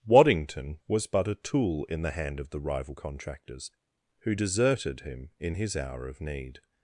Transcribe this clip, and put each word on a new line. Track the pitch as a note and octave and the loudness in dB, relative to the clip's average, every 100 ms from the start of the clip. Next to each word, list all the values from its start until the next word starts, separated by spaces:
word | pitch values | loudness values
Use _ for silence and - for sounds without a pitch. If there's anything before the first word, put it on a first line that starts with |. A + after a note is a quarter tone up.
Waddington | G#2+ B2 D#3 F2+ D2 - C#2 D2+ - | 10 10 10 6 0 -8 -8 -10 -2
was | G#2+ - | -2 2
but | G2 F#2+ | 0 0
a | |
tool | G#2 - C#3+ G#2+ D#2 | -4 -2 0 2 -2
in | - D#2+ | -4 -4
the | D#2+ | -4
hand | E2 D2 C#2 | -4 -6 -6
of | C#2 | -8
the | D2+ | -6
rival | C#2+ C#2 C2+ | -4 -4 -6
contractors, | C#2+ D2+ C#2 - C2+ - C2 - _ _ _ _ _ | -10 -10 -10 -12 -14 -14 -14 -16 _ _ _ _ _
who | - | -4
deserted | G2+ G#2 F#2+ B2+ C3 - C2 | 0 0 2 2 2 -4 -8
him | D2+ B1+ C2 _ | -10 -12 -14 _
in | E2+ | -6
his | F2+ G#2+ D2+ | -4 -4 -4
hour | C2+ B1+ B1+ | -6 -8 -10
of | C#2 | -8
need. | D2+ C#2 C2 - _ _ | -8 -8 -10 -16 _ _